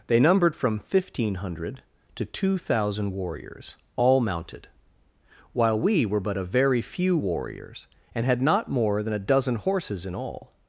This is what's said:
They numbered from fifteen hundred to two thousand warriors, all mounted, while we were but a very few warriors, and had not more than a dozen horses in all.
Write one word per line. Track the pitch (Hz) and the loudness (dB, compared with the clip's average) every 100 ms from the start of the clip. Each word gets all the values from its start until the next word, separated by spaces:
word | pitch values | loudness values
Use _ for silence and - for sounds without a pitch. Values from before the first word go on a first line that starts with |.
| - | 2
They | 120 | 4
numbered | 147 190 170 | 6 6 4
from | - 120 107 | 2 -2 -2
fifteen | - 190 185 - 110 | 0 -2 0 -4 -2
hundred | 90 95 85 85 131 _ _ _ | -2 -4 -6 -6 -8 _ _ _
to | - | -8
two | 101 - 190 190 | -8 -2 -2 -2
thousand | - 120 104 104 101 | 0 0 0 -2 -4
warriors, | 95 90 78 - - - - _ | -4 -6 -6 -10 -14 -16 -20 _
all | - 123 131 | 0 4 4
mounted, | 110 87 82 62 - _ _ _ _ _ _ - _ | 2 -2 -6 -16 -18 _ _ _ _ _ _ -20 _
while | 120 113 110 | 0 2 2
we | 165 202 | 2 2
were | 107 104 | 2 0
but | 98 98 | -2 -4
a | |
very | 90 120 139 127 | -2 0 2 0
few | - - 185 170 | -2 -2 0 0
warriors, | 101 80 58 50 50 - - _ _ | 0 -2 -4 -10 -14 -16 -20 _ _
and | 117 120 | -2 0
had | 123 | 2
not | 135 196 - | 2 2 0
more | 139 107 101 | 0 2 0
than | 107 | -2
a | 107 | -4
dozen | 101 135 127 117 | 2 2 2 -2
horses | - 190 - 95 90 | -2 -2 -4 -6 -6
in | 92 | -6
all. | 127 67 - _ | -8 -10 -16 _